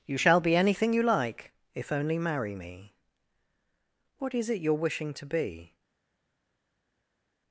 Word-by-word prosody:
"You 140 -3 -5
shall 165 +4 +7
be 170 -1 +3
anything 200 +5 +3
you 230 0 +3
like, 165 - -1 0.2
if - - -9
only 150 +2 -1
marry 145 -12 -3
me. 90 +2 -15 1.2
What 265 -1 -6
is 235 -2 -2
it 230 -4 -1
you're 155 -2 +1
wishing 155 -1 -3
to 140 - -12
be?" 85 - -5
155 Hz, 135 wpm, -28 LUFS, 120-185 Hz, 1.2 s, shall